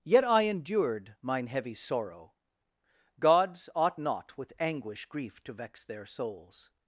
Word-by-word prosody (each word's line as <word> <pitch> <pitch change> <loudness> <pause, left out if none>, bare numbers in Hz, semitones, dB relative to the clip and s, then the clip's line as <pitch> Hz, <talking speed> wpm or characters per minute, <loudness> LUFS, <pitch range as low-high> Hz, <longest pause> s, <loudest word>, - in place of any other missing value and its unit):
Yet 245 +4 +7
I 225 -3 +6
endured 155 - -1
mine 130 -1 -2
heavy 125 -2 -5
sorrow: 85 -7 -3 0.9
Gods 180 +3 +5
Ought 165 +1 +2
not 150 -2 -4
with 135 - -11
anguish 140 -11 -3
grief 135 -9 -9
to - - -11
vex - - -7
their 105 -1 -11
souls. 100 - -7
140 Hz, 140 wpm, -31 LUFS, 110-180 Hz, 0.9 s, Yet